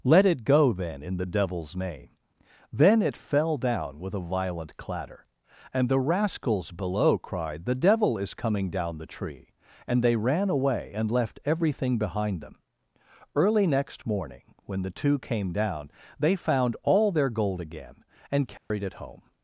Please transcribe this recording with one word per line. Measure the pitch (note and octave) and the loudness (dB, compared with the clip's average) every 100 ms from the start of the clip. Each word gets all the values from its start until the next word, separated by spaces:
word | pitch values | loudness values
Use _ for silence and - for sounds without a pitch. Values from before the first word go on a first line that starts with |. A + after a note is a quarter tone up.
"Let | B2+ E3 | 6 6
it | G3 C#3+ | 6 2
go, | A2+ D3 C#3 | 4 6 6
then, | F#2 F2 C#2+ | 2 -4 -4
in | D#2 F#2 | -4 -2
the | F#2 | 0
devil's | G2+ F#2+ F2+ D#2 | 2 0 -2 -6
name." | F2+ F#2 C#2+ E2+ _ _ _ _ - _ | -6 -6 -8 -16 _ _ _ _ -20 _
Then | A2 E3 A3+ | 4 6 6
it | F3 | 2
fell | - - C#3+ D#3+ D3 | -4 0 0 2 0
down | B2 G#2+ D2+ C#2+ | 0 -2 -4 -6
with | F#2 | -6
a | G2 E2+ | -6 -2
violent | F#2 F#2 E2+ D#2+ | -2 -2 -4 -8
clatter, | - - F2 D2+ - _ _ _ - - | -10 -8 -8 -8 -14 _ _ _ -20 -8
and | C3 B2 | -2 0
the | C3+ | 2
rascals | C3 F3+ G#3 - - G#2 F2 | 0 0 -2 -2 0 0 -2
below | F2 F#2 F#2+ D3+ G#2+ | -6 -2 2 2 2
cried, | - F#2 D#2+ D#2 | -2 -6 -4 -4
"The | F#2+ | -4
devil | B2+ E3+ A3 G3 G#2+ | 2 2 4 2 0
is | G2 | -4
coming | - A#2 G#2 F#2+ | -4 -2 0 -2
down | F2+ E2+ D#2+ | -2 -4 -6
the | |
tree!" | D#2+ - F2 C2+ - _ _ - - | -10 -8 -8 -8 -18 _ _ -18 -2
and | B2 | 2
they | A#2+ | 4
ran | A#2 A2+ E3 G3 | 2 2 0 0
away | D3 C3+ G#2+ C2+ | 2 2 0 -4
and | G2 A2 | -4 0
left | B2 A#2 - | 0 -2 -4
everything | - D#3+ E3 - C3 A#2+ | -4 0 0 0 -2 0
behind | G2+ G#2+ G#2+ F2+ | 0 -2 -2 -2
them. | - - _ _ _ _ _ - - | -8 -18 _ _ _ _ _ -20 -4
Early | C#3 F#3+ A3 F#3+ | 0 2 4 2
next | C3+ C3+ - A#2+ | 2 0 -8 -4
morning, | G#2 D2 A#1+ _ _ | -2 -4 -12 _ _
when | - F#2+ | -6 -4
the | F#2 | -4
two | - C#3+ C#3+ | 0 0 0
came | - A2 F#2+ | -2 -4 -2
down | F2+ G#2+ D#2 D2+ - - - | 0 -2 -4 -10 -18 -20 -2
they | D3+ F#3+ | 0 0
found | - C3+ B2 A2 | 0 2 0 0
all | - F#3 G#3+ | 0 2 2
their | D#3+ C3+ | 0 0
gold | A2 G2+ F2+ | 0 -2 -2
again, | E2 D#2 B1+ - _ _ - | -6 -10 -14 -20 _ _ -4
and | C#3+ C3+ | -2 -2
carried | - _ G#2+ | -8 _ -4
it | G2 | -4
home. | - C2+ G#1+ _ _ | -6 -14 -14 _ _